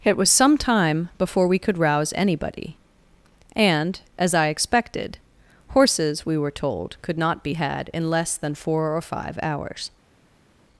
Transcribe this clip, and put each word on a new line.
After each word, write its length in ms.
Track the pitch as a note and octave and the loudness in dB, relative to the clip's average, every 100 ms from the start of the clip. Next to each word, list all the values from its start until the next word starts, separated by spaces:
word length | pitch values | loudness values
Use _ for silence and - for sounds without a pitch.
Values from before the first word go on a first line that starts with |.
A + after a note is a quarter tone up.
It 140 | - F#3+ | 2 2
was 140 | F#3+ | 4
some 260 | - C4+ D4+ | 6 6 4
time 520 | - A3 E3 D#3 F3 - | 2 2 2 0 -4 -4
before 280 | F#3 F#3+ F3+ | -2 2 2
we 120 | F#3 | 2
could 180 | - F3 | 0 0
rouse 340 | D#3+ D3 D#3 | 2 2 -2
anybody; 600 | - G3 D#3 - - - - _ _ _ _ _ _ _ | 0 0 0 -4 -8 -14 -16 _ _ _ _ _ _ _
and, 440 | - G#3 D3+ E3 F#3+ _ - | 2 2 4 0 -6 _ -2
as 160 | F3+ | 2
I 140 | E3+ D3+ | 2 2
expected, 720 | D#3 - A#3+ - - G#2+ - _ _ _ _ _ | 0 2 0 0 -8 -10 -12 _ _ _ _ _
horses, 560 | C4+ C4+ - D#3 D3+ | 4 4 4 -2 -2
we 140 | - D#3 | -2 -2
were 100 | D3 | -2
told, 480 | - C#3+ F#2 F2 - | -4 -4 -4 -8 -10
could 160 | - E3 | -6 -2
not 240 | E3 - | -2 -2
be 100 | D3 | -6
had 380 | E3 C#3+ C#3 - | -4 -4 -4 -6
in 160 | E3+ D#3+ | -6 -2
less 260 | E3 E3 | -2 -2
than 200 | - D3+ | -6 -6
four 400 | D3 - D#3+ D#3 | -6 -2 -2 -2
or 60 | D#3+ | -4
five 360 | - - - E3 | -6 -8 -8 -6
hours. 480 | D#3 D3 - - - _ _ _ _ _ _ _ _ | -6 -6 -8 -12 -14 _ _ _ _ _ _ _ _